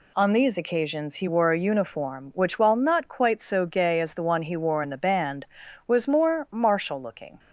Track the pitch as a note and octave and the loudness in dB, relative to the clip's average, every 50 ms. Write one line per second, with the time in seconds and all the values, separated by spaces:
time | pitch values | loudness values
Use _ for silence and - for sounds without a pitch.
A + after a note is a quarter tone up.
0 | _ _ _ G3 G3+ G3+ G#3 A#3 C4+ C4 G3+ F3+ D#3+ - F3+ E3 D#3 D3 D#3 D3+ | _ _ _ 2 4 4 4 4 2 2 0 -2 -4 -2 -2 -2 -2 -2 -4 -6
1 | D3+ D3 - - G3 F3+ E3 E3+ E3+ E3 D#3+ E3+ F3+ G3+ G#3+ G#3 F#3 - - D#3 | -6 -6 -6 -4 -4 0 2 2 4 4 2 2 0 0 0 0 0 -2 -4 -6
2 | C#3+ C3+ C3 C3+ C3+ C#3 - F3+ F#3 F3 - - A3 G#3+ A3 A#3+ C4 D#4 E4+ E4 | -6 -6 -8 -10 -14 -10 -2 -2 -2 0 2 2 4 4 4 4 2 2 0 0
3 | C#4 _ - - B3+ A#3 A3+ A3 - - G3+ F#3+ F3+ E3+ - F#3+ F3 E3+ E3+ E3 | -2 _ -2 0 0 0 2 0 -2 -2 0 0 0 0 0 2 2 2 2 2
4 | E3 D#3+ - - E3 E3+ E3+ E3 D#3+ D#3 F3 D#3+ D#3+ D#3+ D#3 D3+ D3 C#3+ C#3 C3 | 0 -2 -4 -4 -2 0 0 0 -2 -4 -6 -2 -2 0 0 0 -2 -4 -6 -2
5 | F3+ F#3 G3 F#3 D#3+ C#3 C#3 C#3 C3+ _ - - - - - - _ - A#3+ B3 | 0 0 0 0 0 -2 -6 -8 -12 _ -20 -20 -20 -20 -20 -18 _ 0 0 0
6 | A#3 C#4 C#4 D4+ D#4+ D#4+ E4 D#4+ D4 _ - A3+ A#3 A3 G3+ F#3+ - - D3+ C3+ | 2 2 2 2 4 2 0 -2 -4 _ -4 0 2 2 2 2 0 -6 -8 -8
7 | B2+ A#2 - - - - F3 F3+ _ _ | -8 -12 -14 -14 -20 -20 -20 -20 _ _